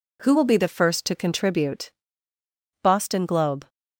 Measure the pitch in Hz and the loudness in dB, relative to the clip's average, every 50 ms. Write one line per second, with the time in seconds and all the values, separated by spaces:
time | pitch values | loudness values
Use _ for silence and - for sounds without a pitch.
0 | _ _ _ _ - 262 285 311 294 240 220 190 190 165 - - 175 170 165 - | _ _ _ _ 0 2 2 4 4 2 2 2 2 -2 0 0 0 0 0 -2
1 | _ - 175 - - 175 160 - - 196 175 165 151 139 135 - - - _ _ | _ -6 -6 -4 -4 -4 -4 -2 -2 -2 0 -2 -2 -4 -6 -10 -14 -18 _ _
2 | _ _ _ _ _ _ _ _ _ _ _ _ _ _ _ _ - 190 185 208 | _ _ _ _ _ _ _ _ _ _ _ _ _ _ _ _ 2 2 2 2
3 | - - - 190 180 - 165 165 156 147 139 139 - _ _ _ _ _ _ | -2 -4 -4 -4 -2 0 0 0 0 0 -2 -6 -10 _ _ _ _ _ _